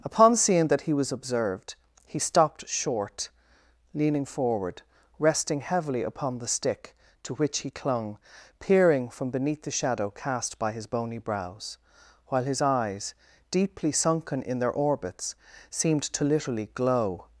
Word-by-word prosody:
Upon 225 +2 +8
seeing 195 -8 +6
that 145 -1 +4
he 160 - -1
was 140 -2 0
observed 120 -6 -3 0.3
he - - -9
stopped - - +3
short, - - -2 0.6
leaning 150 -1 +1
forward 115 - -2 0.4
resting 155 0 +3
heavily 145 -4 -2
upon 130 -2 -4
the 120 - -10
stick, - - -1 0.3
to - - -8
which 150 -2 0
he 140 - -7
clung, 115 -6 -3 0.4
peering 175 -10 +5
from 130 +3 -6
beneath 140 +4 -2
the 150 - -8
shadow 115 -7 -1
cast 125 +3 -4
by 110 -1 -1
his 110 -1 -10
bony 115 -1 -4
brows, 100 -5 -6 0.5
while 130 -2 +1
his 135 +2 -1
eyes, 115 -8 0 0.4
deeply 185 -4 0
sunken 160 -3 +1
in 125 0 -4
their 125 -1 +1
orbits, 145 -11 -2 0.3
seemed 155 -3 +2
to 150 - -2
literally 135 -8 0
glow. 125 -8 0
135 Hz, 145 wpm, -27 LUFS, 115-150 Hz, 0.6 s, Upon